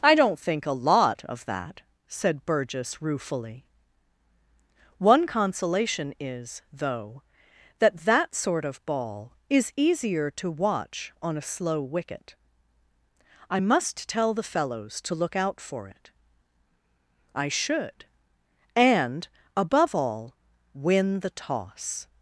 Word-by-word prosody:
"I 300 +2 +11
don't 250 - +5
think 155 -3 -2
a 145 - -1
lot 135 +5 +4
of - - -10
that," - - -8 0.2
said 160 -9 -1
Burgess 135 -3 -3
ruefully. 130 -5 -6 1.3
"One 240 - +7
consolation 190 - -1
is, 125 -4 -9
though, 135 -4 -6 0.6
that 215 -6 +5
that 225 - +3
sort 165 -5 -1
of 140 -2 -7
ball 120 -6 -6
is 270 -4 +3
easier 235 - +1
to 180 +5 -5
watch 195 +6 -3
on 165 -1 -3
a 150 - -8
slow 160 -5 -2
wicket. 165 +6 -8 1.1
I 190 - 0
must 255 - +2
tell 225 0 +1
the 225 -1 -4
fellows 120 -9 -4
to 175 - -4
look 175 +3 -2
out 190 0 -1
for 100 -4 -10
it." 95 - -24 1.2
"I 140 +1 -1
should. 300 - -1 0.7
And, 180 - +5 0.3
above 280 - +4
all, 120 -3 -3 0.4
win 190 +6 +2
the 190 - -4
toss." 110 - -6
165 Hz, 120 wpm, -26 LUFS, 135-200 Hz, 1.3 s, I